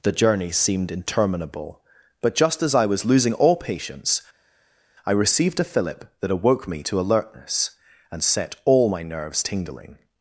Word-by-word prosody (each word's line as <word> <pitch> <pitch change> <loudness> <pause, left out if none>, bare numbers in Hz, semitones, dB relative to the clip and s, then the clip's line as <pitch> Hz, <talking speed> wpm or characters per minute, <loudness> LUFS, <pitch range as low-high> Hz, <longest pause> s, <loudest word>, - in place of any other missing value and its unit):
The 100 - +2
journey 105 -5 +2
seemed 95 +1 +1
interminable, 90 -2 -4 0.4
but 120 - +1
just 160 +1 +2
as 155 -3 +1
I 115 - +4
was 100 -1 -2
losing 125 -3 +4
all 175 - +5
patience, 175 - -3 0.8
I - - -1
received 155 - +3
a - - +2
fillip - - -5
that 95 - -4
awoke 120 +7 +1
me 80 -5 -8
to 95 - -2
alertness, 105 +4 -1 0.4
and - - -6
set - - +1
all 130 -4 +5
my 95 -4 -4
nerves 80 -3 -4
tingling. 95 -5 -6
100 Hz, 160 wpm, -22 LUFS, 90-125 Hz, 0.8 s, all